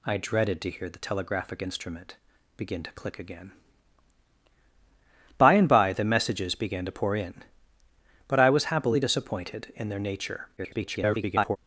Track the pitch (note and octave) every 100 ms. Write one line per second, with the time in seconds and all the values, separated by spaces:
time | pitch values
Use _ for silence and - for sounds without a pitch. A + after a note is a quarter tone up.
0 | - G2+ - A2 G#2 E2+ F#2 - F2+ E2
1 | - G2 F2 F#2+ F2+ F#2 F#2 - - E2+
2 | F#2+ - _ _ _ - G2+ F2 D#2+ -
3 | G#2 - F2+ E2+ F#2+ - _ _ _ _
4 | _ _ _ _ _ _ _ _ _ _
5 | _ _ _ - C3+ G3+ E3+ B2 F#2+ F#2+
6 | G#2+ A2+ - G2+ F2+ - G#2+ F#2+ F#2 -
7 | G2+ G#2 F2 - - _ _ _ _ _
8 | _ _ - C3+ B2+ C#3+ - D#3+ A#2+ A2+
9 | C3 C#3+ - G2 F2+ G#2+ - - G#2+ G2+
10 | G2+ G2 - - - - F#2 - G2 -
11 | G#2 G#2 G#2 G#2+ G2+ G#2